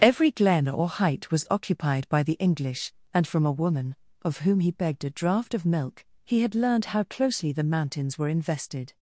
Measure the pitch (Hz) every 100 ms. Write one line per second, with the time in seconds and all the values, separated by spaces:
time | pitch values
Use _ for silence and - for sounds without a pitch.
0 | 220 254 320 - 196 170 139 135 170 -
1 | 185 135 - 160 - 202 - 180 147 135
2 | 135 151 147 160 185 156 135 127 - -
3 | - 180 165 165 151 139 170 147 131 139
4 | - - 165 147 165 196 175 - 170 143
5 | 143 - 170 202 240 220 170 165 - -
6 | _ - - 233 233 226 247 233 - 214
7 | 202 - 262 - 156 143 151 160 143 151
8 | 139 143 147 160 156 151 - 135 127 _
9 | _